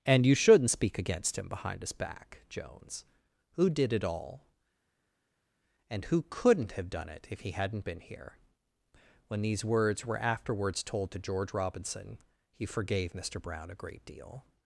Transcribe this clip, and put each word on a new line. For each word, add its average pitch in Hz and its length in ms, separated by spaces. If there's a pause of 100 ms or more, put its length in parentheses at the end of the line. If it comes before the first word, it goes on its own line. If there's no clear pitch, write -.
"And 131 200
you 131 80
shouldn't 143 380
speak - 280
against 87 400
him 95 100
behind 95 340
his - 100
back, - 560
Jones. - 560 (480)
Who 180 180
did 139 220
it 104 120
all? 82 420 (1400)
And 101 160
who 165 240
couldn't 190 440
have 90 160
done 80 200
it 78 200
if - 120
he 101 100
hadn't 98 320
been 85 160
here?" - 380 (920)
When 104 140
these 110 240
words 110 400
were 110 140
afterwards 110 640
told 98 280
to 95 80
George 98 340
Robinson, 98 680 (340)
he - 120
forgave 98 480
Mister - 240
Brown 82 320
a 101 60
great - 300
deal. - 400 (200)